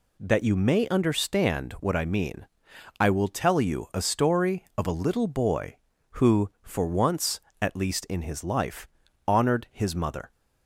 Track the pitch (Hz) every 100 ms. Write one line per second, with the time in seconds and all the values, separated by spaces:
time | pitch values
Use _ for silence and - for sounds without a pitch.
0 | _ _ 95 107 113 95 104 185 240 190
1 | 165 147 - 202 143 73 64 - 98 87
2 | 82 101 78 - - _ _ - - _
3 | 208 196 202 - 170 180 101 67 - 92
4 | - - 147 175 180 190 _ - 92 82
5 | 110 240 220 135 117 73 - - _ _
6 | _ - 123 107 101 _ - - 85 87
7 | 131 170 - - _ _ 101 95 95 -
8 | - 92 78 76 85 123 67 - - _
9 | _ _ - 104 123 120 - - 101 85
10 | 78 73 - _ _ _